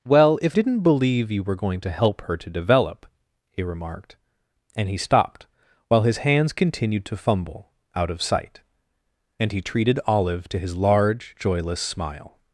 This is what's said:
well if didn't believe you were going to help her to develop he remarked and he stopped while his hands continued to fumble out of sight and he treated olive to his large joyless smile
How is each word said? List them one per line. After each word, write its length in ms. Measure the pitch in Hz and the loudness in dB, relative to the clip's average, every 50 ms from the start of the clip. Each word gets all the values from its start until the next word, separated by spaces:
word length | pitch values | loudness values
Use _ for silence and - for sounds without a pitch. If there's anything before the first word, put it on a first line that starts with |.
| _ | _
well 340 | 123 139 147 151 151 160 - | 4 6 6 6 6 4 2
if 160 | - 165 | 0 0
didn't 300 | - 208 220 254 254 226 | 2 2 2 2 0 2
believe 500 | 180 170 151 135 131 127 127 120 117 107 | 4 4 4 4 2 2 2 0 0 0
you 120 | 107 101 | -2 -4
were 120 | 92 98 98 | -2 -2 -4
going 260 | 90 107 98 92 90 | -2 -2 -2 -2 -2
to 100 | - 95 | -4 -6
help 320 | 82 85 107 110 101 - | -2 0 0 0 0 -2
her 140 | - - 85 | -6 -6 -6
to 140 | 82 - 90 | -6 -6 -8
develop 560 | 82 87 85 95 127 135 104 76 - _ - _ _ _ _ _ _ _ _ _ | -8 -6 2 2 2 4 2 0 -6 _ -20 _ _ _ _ _ _ _ _ _
he 120 | _ - | _ -6
remarked 540 | 92 87 85 85 85 82 82 95 - _ - _ _ _ _ _ _ _ _ _ _ _ _ | -6 -6 -6 -8 -10 -10 -12 -12 -16 _ -20 _ _ _ _ _ _ _ _ _ _ _ _
and 140 | 113 104 95 | -4 -4 -4
he 80 | 101 | -4
stopped 500 | 92 - - 139 117 95 - _ - - _ _ _ _ _ _ _ _ _ | -6 -2 2 2 2 2 0 _ -20 -20 _ _ _ _ _ _ _ _ _
while 140 | 117 113 | 2 4
his 160 | 107 120 110 - | 4 2 0 0
hands 340 | - 143 143 147 156 151 | 0 2 2 2 2 0
continued 520 | - - 190 170 - - 120 107 107 104 101 | 0 0 -2 -2 0 -2 -4 -2 -2 -4 -4
to 100 | - 107 | -6 -12
fumble 540 | 98 - 113 107 95 87 78 - - - _ _ _ _ _ _ | -4 0 0 0 0 -2 -6 -12 -16 -20 _ _ _ _ _ _
out 160 | 90 87 82 | -4 -2 -2
of 120 | 82 82 | -4 -6
sight 380 | - - 107 - - - _ - _ _ _ _ _ _ _ _ _ _ _ _ _ _ _ _ | -2 -2 -2 -2 -4 -8 _ -20 _ _ _ _ _ _ _ _ _ _ _ _ _ _ _ _
and 140 | 113 110 | -4 -2
he 80 | 104 98 | -2 -4
treated 400 | - - - 117 110 117 131 135 - | -6 -4 -2 0 2 2 0 0 0
olive 420 | - 107 104 92 90 87 87 87 - | 0 2 2 2 0 -2 -4 -6 -8
to 100 | - 90 | -8 -6
his 160 | 87 90 87 | -6 -6 -4
large 600 | 90 95 101 104 104 101 104 110 120 - - - _ | 0 2 4 4 4 4 2 0 -4 -8 -20 -18 _
joyless 420 | - 101 90 87 85 85 85 - | -2 -2 -2 -2 -2 -4 -6 -6
smile 580 | - - - 95 85 76 76 - - - _ _ _ _ | -8 -8 -6 -6 -6 -6 -8 -12 -18 -20 _ _ _ _